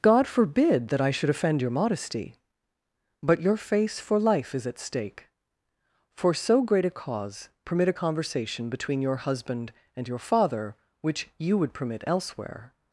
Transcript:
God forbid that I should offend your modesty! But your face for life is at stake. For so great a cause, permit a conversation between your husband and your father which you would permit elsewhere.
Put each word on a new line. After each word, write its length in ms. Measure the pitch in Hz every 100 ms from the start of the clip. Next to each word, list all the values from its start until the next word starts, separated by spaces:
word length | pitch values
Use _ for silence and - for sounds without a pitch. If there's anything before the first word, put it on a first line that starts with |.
God 240 | 214 233
forbid 600 | 269 - 196 185 330 135 117
that 140 | 139
I 100 | 135
should 180 | 131 147
offend 320 | 147 170 151
your 80 | 127
modesty! 680 | 123 226 190 - 120 - - _ _ _ _ _ _ _ _
But 200 | 143 165
your 140 | 175
face 440 | 214 - 208 214 -
for 200 | - 214
life 360 | 214 190 -
is 100 | 135
at 140 | 120 -
stake. 480 | - 127 104 - _ _ _ _ _ _ _ _ _
For 220 | - 180
so 300 | 165 - 247
great 220 | 240 196
a 40 | 180
cause, 600 | - - 110 101 98 - _
permit 220 | - 175 180
a 60 |
conversation 800 | 180 170 156 151 135 113 - 117
between 320 | 123 - 139
your 160 | 135 131
husband 560 | - 131 - 120 113 _ _ -
and 100 | 123
your 120 | 123
father 580 | - 226 185 110 107 - _ _
which 280 | 156 151 - _
you 200 | 160 208
would 160 | 147
permit 320 | - 127 110 -
elsewhere. 680 | 185 - - - - 117 _ _